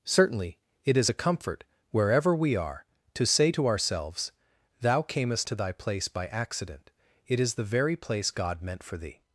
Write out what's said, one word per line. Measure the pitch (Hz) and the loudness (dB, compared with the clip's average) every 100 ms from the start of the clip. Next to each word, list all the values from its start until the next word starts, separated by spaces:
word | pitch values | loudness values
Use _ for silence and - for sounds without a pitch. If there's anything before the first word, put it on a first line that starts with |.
Certainly, | - - 190 110 87 - _ _ | 2 4 4 2 -6 -10 _ _
it | - 131 | 2 4
is | 113 | 4
a | |
comfort, | - 175 175 - 82 - _ _ | 2 -2 -2 -4 -8 -12 _ _
wherever | 113 104 127 170 | 2 4 4 4
we | 165 156 107 | 2 2 0
are, | 78 69 _ _ _ | -2 -8 _ _ _
to | - 123 | -2 2
say | - 151 | 4 4
to | 160 131 | 4 0
ourselves: | 104 - 87 76 90 - _ _ _ _ _ | 0 -2 -4 -6 -8 -10 _ _ _ _ _
"Thou | 120 131 | 2 2
camest | 156 147 123 113 - | 0 -2 -2 -2 -4
to | |
thy | 107 95 | -4 -4
place | - - 98 - | -4 -4 -4 -4
by | 90 90 | -6 -6
accident, | 110 117 - 85 71 _ _ _ _ _ | -6 -6 -8 -10 -12 _ _ _ _ _
It | 123 | 0
is | 123 | 0
the | - | -2
very | 104 120 147 | -2 0 0
place | 170 - 107 98 | -2 -4 -4 -2
God | - 90 85 | -4 -4 -4
meant | 90 90 | -8 -10
for | - 87 | -10 -10
thee." | 78 - _ | -10 -14 _